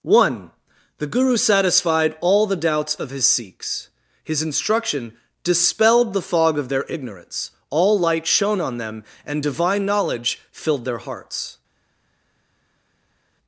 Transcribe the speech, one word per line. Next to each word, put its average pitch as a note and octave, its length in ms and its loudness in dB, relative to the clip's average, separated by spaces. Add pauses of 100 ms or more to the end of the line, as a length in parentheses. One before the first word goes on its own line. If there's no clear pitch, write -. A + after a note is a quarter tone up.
One D3 460 4 (480)
The D3+ 80 -2
Guru B3 320 2
satisfied E3+ 840 2
all G3+ 260 4
the F#3+ 80 -2
doubts D3+ 400 -2
of C3+ 160 -8
his C3+ 160 -2
Sikhs. - 640 -4 (340)
His D3+ 180 -4
instruction D#3 720 -2 (300)
dispelled A3 720 2
the F#3+ 100 -2
fog D#3+ 340 2
of C3 120 -4
their C3+ 200 -2
ignorance, A2+ 640 -8 (180)
all F#3+ 300 2
light E3 260 0
shone G3+ 360 0
on B2+ 160 -4
them, A2 260 -8 (220)
and D3 180 -2
divine F3 440 0
knowledge E3+ 540 -2 (120)
filled C#3 340 -2
their A#2+ 140 -4
hearts. - 580 -10 (1900)